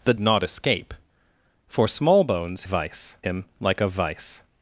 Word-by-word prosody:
The 125 - +5
not 105 -2 +3
escape, - - 0 0.7
for 110 - +2
Smallbones 110 - +2
vice 95 -5 -5
him 90 +1 -5 0.2
like 95 +1 0
a 100 - +2
vice. 90 -4 -5
95 Hz, 130 wpm, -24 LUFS, 90-110 Hz, 0.7 s, The